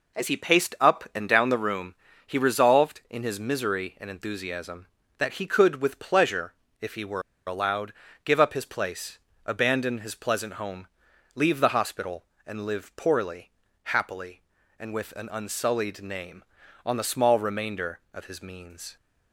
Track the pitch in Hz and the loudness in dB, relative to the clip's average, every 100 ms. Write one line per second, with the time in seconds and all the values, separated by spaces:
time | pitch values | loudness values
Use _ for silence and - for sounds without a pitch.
0 | _ - 123 139 - 170 - - 139 165 | _ -6 -4 -4 4 4 4 4 4 4
1 | - 107 101 113 123 120 107 98 90 _ | -8 -8 4 4 6 2 0 -2 -6 _
2 | _ - _ 139 131 113 123 135 151 - | _ -20 _ 0 2 6 8 8 6 -2
3 | _ 120 120 101 110 139 113 95 92 _ | _ -6 -6 -4 -4 -2 0 -2 -4 _
4 | 101 95 107 101 92 87 85 87 92 _ | -12 -8 -8 -6 -6 -8 -8 -14 -16 _
5 | _ _ 131 - 190 - 190 139 - - | _ _ -6 -4 -2 4 4 4 -4 -4
6 | - 185 147 95 87 _ _ _ 110 - | 2 4 4 0 -8 _ _ _ -10 -8
7 | 101 98 - _ - 92 98 104 104 - | -6 -6 -8 _ -10 -2 0 -2 -6 -14
8 | - - - 147 147 143 - - 95 85 | -20 -12 0 4 4 2 -8 -4 -4 -4
9 | - - _ _ - 101 120 131 127 120 | -14 -16 _ _ -8 0 2 2 -2 -6
10 | 107 - - 110 107 95 104 92 92 _ | -10 -8 -2 -2 -2 -8 -8 -8 -16 _
11 | _ _ _ - 156 139 127 120 104 - | _ _ _ -2 0 2 2 2 -2 -4
12 | 95 87 _ _ - 107 104 101 - - | -8 -10 _ _ -12 -8 -4 -4 -6 -4
13 | 165 139 92 87 - _ _ _ - 117 | 2 2 0 -8 -16 _ _ _ -2 -2
14 | 104 92 92 90 _ _ _ _ 110 110 | -2 -10 -12 -16 _ _ _ _ -8 -6
15 | 104 - 110 110 104 - 120 120 107 95 | -6 -12 -10 -10 -8 -2 0 0 -2 -6
16 | 98 95 90 87 _ _ - - - 120 | -10 -10 -10 -18 _ _ -20 -10 -4 -4
17 | 107 - 120 117 104 104 110 98 87 82 | -4 2 4 4 2 -4 -6 -6 -8 -8
18 | _ 98 - 90 95 92 87 87 - - | _ -16 -14 -16 -14 -16 -18 -16 -18 -18
19 | _ _ _ | _ _ _